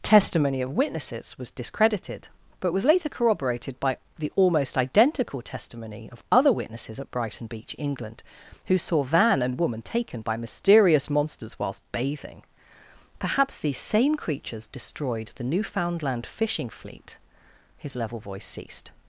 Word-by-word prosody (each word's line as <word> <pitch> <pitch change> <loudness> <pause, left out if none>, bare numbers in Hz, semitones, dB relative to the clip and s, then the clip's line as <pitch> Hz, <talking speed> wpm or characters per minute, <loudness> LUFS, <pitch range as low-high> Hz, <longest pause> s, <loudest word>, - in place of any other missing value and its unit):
Testimony 155 -10 +9
of 130 +3 -5
witnesses 280 - 0
was - - -3
discredited, 215 -3 -1 0.3
but 180 -2 -2
was 195 +4 0
later 320 +2 +4
corroborated 135 - -2
by 135 -1 -1 0.2
the 150 -2 -5
almost 170 -8 +2
identical 205 - +2
testimony 110 -2 -6
of 120 - -18
other 270 +4 +6
witnesses 115 - -3
at 135 - -10
Brighton 115 -1 -5
Beach, 110 0 -10
England, 130 -6 -7 0.4
who 185 - +3
saw 160 -4 0
van 165 - +3
and 125 +3 -3
woman 115 -9 -2
taken 230 - -4
by 110 0 -3
mysterious 160 - +5
monsters 145 -6 -1
whilst 100 - -4
bathing.' 140 +4 -6 0.7
Perhaps 275 0 0
these 140 -4 -3
same 265 +8 +4
creatures 135 - -6
destroyed 120 -1 -3
the - - -9
Newfoundland 165 - -3
fishing 225 - -3
fleet." - - -10 0.6
His 145 - -1
level 115 -2 -5
voice 100 -1 -6
ceased. - - 0
140 Hz, 140 wpm, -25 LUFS, 120-195 Hz, 0.7 s, Testimony